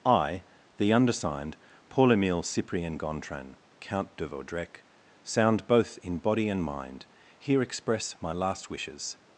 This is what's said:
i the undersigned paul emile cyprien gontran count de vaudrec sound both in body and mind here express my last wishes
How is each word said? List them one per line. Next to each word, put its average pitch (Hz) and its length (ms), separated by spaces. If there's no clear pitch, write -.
i 92 400
the 104 140
undersigned 90 640
paul 131 220
emile 95 300
cyprien 85 560
gontran 73 580
count - 380
de 80 100
vaudrec 73 600
sound 110 440
both 120 340
in 87 180
body 107 280
and 98 160
mind 67 420
here 135 240
express - 600
my 82 100
last 92 380
wishes 73 480